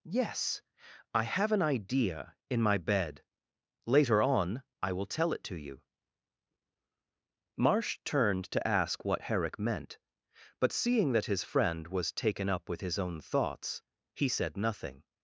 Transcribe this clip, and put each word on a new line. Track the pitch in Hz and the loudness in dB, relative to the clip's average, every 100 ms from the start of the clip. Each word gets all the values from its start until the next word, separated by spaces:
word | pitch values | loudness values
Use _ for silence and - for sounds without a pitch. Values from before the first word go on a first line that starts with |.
"Yes! | - 220 202 104 - - _ _ - - _ | -2 -2 -2 -4 -6 -6 _ _ -20 -20 _
I | 113 | -2
have | 117 180 208 | -2 -2 0
an | 214 | 2
idea | 156 127 92 135 101 80 - _ _ | 2 0 0 0 0 -2 -10 _ _
in | 120 | 2
my | 110 101 | 2 2
bed. | 82 101 82 - _ _ _ _ _ _ | 2 0 0 -6 _ _ _ _ _ _
Later | - 135 127 107 | 4 4 6 4
on | 127 120 87 123 _ _ | 4 2 2 -2 _ _
I | 95 | -4
will | 92 101 | -2 -4
tell | - 165 | -2 -2
it | - | -2
to | - 87 | -6 -8
you." | 71 69 _ _ _ _ _ _ _ _ _ _ _ _ _ _ _ _ _ - | -8 -12 _ _ _ _ _ _ _ _ _ _ _ _ _ _ _ _ _ 0
Marsh | 127 208 - - - | 2 2 -2 -8 -2
turned | 147 110 95 92 | 2 2 0 -2
to | - - | -4 0
ask | 101 87 - | 0 0 -4
what | 98 95 | -2 -2
Herrick | - 104 82 - | 0 -2 -2 -2
meant | 110 92 69 - _ _ _ - - _ | -4 -4 -8 -16 _ _ _ -20 -20 _
but | 127 | -2
seeing | - 240 247 151 | 0 0 2 4
that | 117 107 | 2 2
his | 98 | -2
friend | - 139 98 82 80 | 0 0 2 0 -2
was | 92 87 | -2 -2
taken | - 113 101 98 | 0 -2 0 -2
up | 90 - | -2 -2
with | 85 | -4
his | 92 92 | -2 -2
own | 92 82 | -4 -4
thoughts, | - 143 90 - - - _ _ _ | -2 0 0 -4 -10 -12 _ _ _
he | - 131 | -4 -4
said | - 85 82 | -2 -4 -2
nothing. | 113 110 69 67 _ _ | -4 -4 -10 -12 _ _